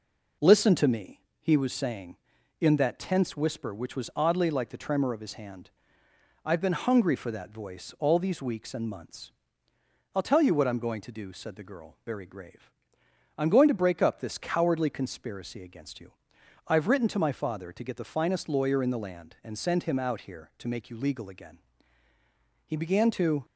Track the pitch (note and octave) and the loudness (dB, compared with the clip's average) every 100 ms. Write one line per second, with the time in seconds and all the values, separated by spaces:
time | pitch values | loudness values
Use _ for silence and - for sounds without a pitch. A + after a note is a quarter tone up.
0 | _ _ _ _ D#3 G#3 A3 E3+ C#3 A2+ | _ _ _ _ 8 8 8 4 4 2
1 | F2+ - _ _ - D3 C3+ - B2+ G#2+ | -6 -18 _ _ 2 2 2 -2 -4 -6
2 | F2+ F2 _ _ _ _ D#3 D3 B2+ - | -10 -18 _ _ _ _ 2 4 2 -2
3 | - F#3 F3+ - D#3 - A#2+ G2+ B2 - | 0 0 0 0 -4 -4 -8 -6 -6 -6
4 | A#2 - D#3+ F3+ E3+ C#3+ A#2+ A#2+ - C#3+ | -6 -2 0 2 0 0 -4 -8 -2 0
5 | C3+ A2 G#2+ - G#2 F#2+ F2+ _ _ _ | 0 -4 -10 -12 -14 -14 -18 _ _ _
6 | _ _ _ _ D3 E3 D#3+ - - B3+ | _ _ _ _ -2 0 0 0 4 4
7 | F#3+ C3 B2 G#2+ F#2 A2 G2 F2+ - - | 4 0 -2 -6 -10 -12 -12 -12 -16 -4
8 | D3 E3+ F#3+ F3+ C3 A2+ - A#2+ A2+ F#2+ | 2 2 0 -4 -4 -6 -8 -6 -6 -8
9 | E2+ - - _ _ _ _ _ _ _ | -14 -18 -20 _ _ _ _ _ _ _
10 | _ F#3+ - D4+ C#4 D3+ C3 A#2+ A#2 A2 | _ -6 4 6 6 4 2 0 -2 -4
11 | - A2 G2 F#2 A2+ F#2+ G2 F#2 D#2+ _ | -8 -10 -10 -10 -12 -12 -14 -14 -16 _
12 | - G#2+ F#2+ G2 E2+ - _ _ _ _ | -10 -10 -10 -14 -16 -20 _ _ _ _
13 | _ _ _ - D#3 G#3+ D4+ A3 F3+ F3 | _ _ _ -2 6 8 8 6 2 4
14 | C3 - A#2 - - E3+ F3 E3 D#3 - | 2 0 -10 -8 -4 0 2 2 0 -2
15 | C3 - B2 G2+ F2+ G#2+ F#2 F2+ D#2 - | -6 -6 -10 -10 -12 -14 -16 -16 -18 -18
16 | E2+ _ _ _ _ _ - D#3+ D#3 C#4 | -20 _ _ _ _ _ 0 2 4 2
17 | A#3+ G3+ D#3 C3+ C3+ G#2 F2+ - B2 A#2+ | 2 2 -2 0 -4 -4 -10 -10 -10 -8
18 | A2+ D#3+ E3 F#3 - C#3+ C3+ C3+ B2+ B2 | -6 -2 -2 -2 -2 0 2 2 0 -2
19 | G2+ F2 E2 - A2+ G#2+ - F3 E3 C3 | -6 -12 -18 -18 -12 -6 -2 0 0 -2
20 | B2+ A2+ - E2+ D#2 _ B2 A#2+ - A2+ | -2 -6 -8 -16 -16 _ -6 -6 -8 -6
21 | C#3 C3+ G2 F#2 E2+ D#2+ _ _ _ _ | -4 -4 -10 -14 -18 -20 _ _ _ _
22 | _ _ _ _ _ _ _ D#3 D#3+ G3 | _ _ _ _ _ _ _ -6 0 2
23 | A3+ - E3+ D3 - | 2 2 0 0 -2